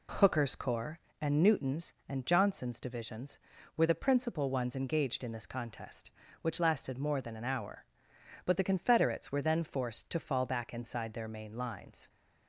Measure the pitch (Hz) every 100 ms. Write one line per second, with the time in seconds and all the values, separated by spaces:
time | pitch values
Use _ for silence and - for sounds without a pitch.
0 | - - 196 156 139 - - 117 127 160
1 | _ _ 147 147 185 220 135 151 - _
2 | - 139 120 175 202 - 123 117 131 120
3 | 113 113 139 - _ - - - 160 160
4 | - 254 - 165 139 127 123 131 131 156
5 | 139 - 120 113 - 131 117 - 98 -
6 | - _ - - 160 - 165 156 - 127
7 | 147 143 120 110 120 131 104 - _ _
8 | _ - - - - 180 185 190 - 240
9 | 139 113 - 143 143 160 160 139 123 -
10 | - - - 131 127 127 113 120 120 123
11 | 113 107 110 110 107 113 123 98 - -
12 | - _ _ _